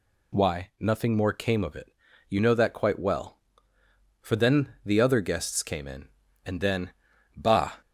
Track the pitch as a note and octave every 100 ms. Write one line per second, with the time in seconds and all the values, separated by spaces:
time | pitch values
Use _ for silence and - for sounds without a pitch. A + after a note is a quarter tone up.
0 | _ _ _ G#2 F#2+ F2 F2+ _ G2+ A2
1 | A#2+ A2 G#2+ - - A2 E2+ D2 - _
2 | _ _ _ G2 A2+ A#2 G#2+ - G#2+ -
3 | F#2+ D#2 - _ _ _ _ _ _ _
4 | _ _ - A2 A#2 D3 C3+ - G2+ G#2
5 | B2+ B2+ F2 E2+ - - - D#2+ C#2 C2+
6 | - _ _ _ - F#2 G2 F#2+ F2 _
7 | _ _ _ - A2+ G#2+ - - _